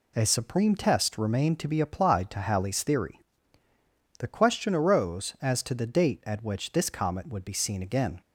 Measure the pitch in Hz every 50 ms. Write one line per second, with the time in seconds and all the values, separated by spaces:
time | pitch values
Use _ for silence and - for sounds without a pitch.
0 | _ _ _ 117 110 - - 123 113 - - 175 208 214 202 - - 220 151 107
1 | - - - - 110 107 113 131 143 160 165 156 - 147 156 156 151 - - -
2 | 190 180 117 87 92 - - 104 95 110 107 95 95 98 95 - - - 147 131
3 | 92 - - _ _ _ _ _ _ _ _ _ _ _ _ _ _ _ _ _
4 | _ _ _ _ - - - - 208 240 - - - 208 190 156 151 185 202 160
5 | 101 87 85 95 - - - _ - 135 127 - - - 127 120 117 117 - 170
6 | 180 143 - - _ 107 107 104 110 110 101 - - - - 165 180 - - -
7 | 104 90 87 95 - 165 107 98 92 - 98 - - - 104 92 92 95 110 131
8 | 131 90 80 85 _ _